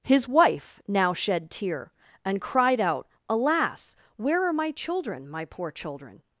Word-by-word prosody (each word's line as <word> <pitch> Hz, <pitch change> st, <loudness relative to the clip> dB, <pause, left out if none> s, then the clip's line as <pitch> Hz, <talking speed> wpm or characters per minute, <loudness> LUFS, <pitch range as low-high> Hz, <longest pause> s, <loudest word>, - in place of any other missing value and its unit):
His 265 Hz, -1 st, +5 dB
Wife 320 Hz, +7 st, +4 dB
now 190 Hz, -3 st, +3 dB
shed 170 Hz, -3 st, -1 dB
tear, 185 Hz, -2 st, -5 dB, 0.3 s
and 195 Hz, 0 st, -1 dB
cried 255 Hz, +1 st, +3 dB
out, 175 Hz, -6 st, 0 dB, 0.2 s
"Alas! 280 Hz, +9 st, +1 dB, 0.2 s
where 325 Hz, +11 st, +1 dB
are 350 Hz, -, 0 dB
my 315 Hz, 0 st, -1 dB
children, 315 Hz, -, -5 dB
my 160 Hz, +1 st, -7 dB
poor 170 Hz, +1 st, -8 dB
children?" 140 Hz, -4 st, -10 dB
210 Hz, 150 wpm, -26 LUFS, -, 0.3 s, His